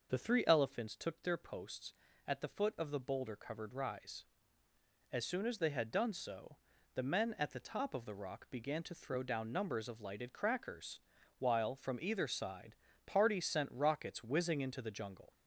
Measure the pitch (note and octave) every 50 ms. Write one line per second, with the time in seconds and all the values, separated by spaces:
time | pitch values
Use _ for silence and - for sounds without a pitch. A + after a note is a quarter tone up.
0 | _ _ - C3 - - A#3+ B3 - - E3 D3+ C#3 B2+ - - A2 A2 - _
1 | - E3 D#3+ _ - F3+ F3 - - - - F#2+ F#2 - - - - - - _
2 | _ - - _ _ - C#3 - - C#3 - - G#3 G#3+ - - E3 D3 C#3+ C#3
3 | B2+ - C3+ C3+ C3 A2 G#2 - - - A2+ G#2+ A2 G#2 B2 C3+ C3+ A#2 G#2 G2+
4 | - - - - - _ _ _ _ _ _ _ _ _ _ _ _ _ _ _
5 | _ _ - B2 - - - F#3 G#3 A#3 A#3 G3+ E3+ D3+ C#3+ C3+ A#2 A2 A#2+ F#3
6 | A#3 A#3+ F3 - - A2 G2 F#2+ - - - _ _ _ _ _ _ _ _ C3
7 | B2+ C3 E3 G3 A3+ A#3 A3 - D3+ - - B2 - - - A3 C#4 - - B2+
8 | A2+ A2 G#2 G2 G2+ F#2 G2 - - _ - B2 A2+ C#3 D3 E3 E3 - E3+ -
9 | - - C3 B2+ C3 B2 A#2 A2+ A2+ A2+ B2 F3 G#3 F3+ B2 A2+ A2 B2 A2+ A2
10 | G#2 G2 G2+ G#2+ B2 A#2+ - - - G#3+ B3 - - - F2 E2+ - - - -
11 | _ _ _ _ - _ _ _ C3 B2 A#2 A2+ A2 A2 C3+ - - - B2 A#2
12 | - G3 A3 G3 D#3+ B2 - - A2 F#2+ F#2+ F2+ - A#2 - _ _ - - _
13 | _ - - G3 G#3+ A3+ G#3+ F#3 - - - D#3+ C#3+ - - B2 C#3+ D3+ D3+ -
14 | - G2 - - - A2 C3 E3+ E3+ E3+ D#3+ C#3+ C3+ C3+ B2 C3+ A2+ A2 G#2 -
15 | G#2+ G2 F#2+ F#2 - - _ _ _